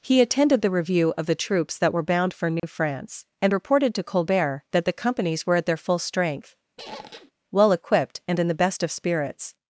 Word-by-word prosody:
He 260 -1 +4
attended 265 +1 +4
the 210 - +2
review 175 -2 +1
of 160 -1 -5
the 165 - +2
troops 165 -1 -2
that 165 -2 +2
were 170 -1 -2
bound 180 +2 0
for 170 - -3
New 165 +1 -3
France, 150 -5 -5 0.2
and 195 0 +3
reported 260 +4 +2
to 195 - -2
Colbert 170 -7 0
that 175 -1 +1
the 180 - 0
companies 175 -10 -2
were 175 - +4
at 175 - 0
their 170 -2 +1
full 175 +3 -1
strength, 170 -4 -3 1.0
well 205 0 +6
equipped 175 - -1
and 175 0 -1
in 170 - +1
the 170 - 0
best 180 +3 0
of 170 - -1
spirits. 155 -7 -4
175 Hz, 205 wpm, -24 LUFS, 165-195 Hz, 1.0 s, well